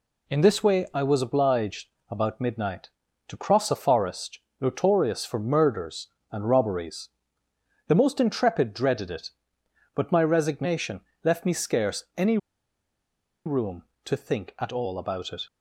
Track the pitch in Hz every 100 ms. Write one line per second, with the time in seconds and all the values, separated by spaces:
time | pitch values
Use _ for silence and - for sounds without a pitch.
0 | _ _ _ 143 185 202 208 185 185 131
1 | 139 143 127 139 139 123 107 - - _
2 | _ 104 107 - 123 107 101 90 - _
3 | _ _ - - - 208 - 143 - 120
4 | 92 - - - _ _ 127 - 190 202
5 | 131 95 - 113 107 147 151 101 82 -
6 | - _ _ 107 107 131 110 90 82 -
7 | - _ _ _ _ _ _ _ _ 165
8 | 277 - 233 - 240 190 120 101 131 120
9 | 90 82 - _ _ _ _ _ _ -
10 | - 170 160 165 151 139 175 165 - 95
11 | _ _ 160 170 180 165 - 131 104 -
12 | - - 196 220 _ _ _ _ _ _
13 | _ _ _ _ 160 135 107 87 _ _
14 | - 139 - 123 90 - 120 123 117 92
15 | 92 92 90 - - _